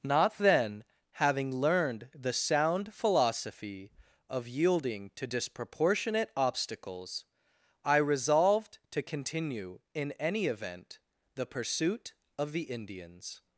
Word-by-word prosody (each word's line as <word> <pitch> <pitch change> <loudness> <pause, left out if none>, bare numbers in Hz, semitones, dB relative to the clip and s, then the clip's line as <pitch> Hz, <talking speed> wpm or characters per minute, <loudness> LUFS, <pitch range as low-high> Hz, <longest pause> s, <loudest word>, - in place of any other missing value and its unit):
Not 150 +10 +4
then 110 - +4 0.3
having 135 -3 +1
learned 135 -5 +1
the 130 -5 -3
sound 165 - +2
philosophy 105 - 0 0.4
of 130 -2 -4
yielding 130 - 0
to 130 - -6
disproportionate 160 - 0
obstacles, 95 -8 -2 0.6
I 145 +1 +6
resolved 150 - +4
to 150 - -2
continue 140 - -5
in 145 -2 -3
any 180 +7 -1
event 90 -4 -6 0.4
the - - -4
pursuit 180 +8 -2 0.2
of 145 +1 -3
the 170 0 -2
Indians. 95 - -10
145 Hz, 105 wpm, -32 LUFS, 120-165 Hz, 0.6 s, I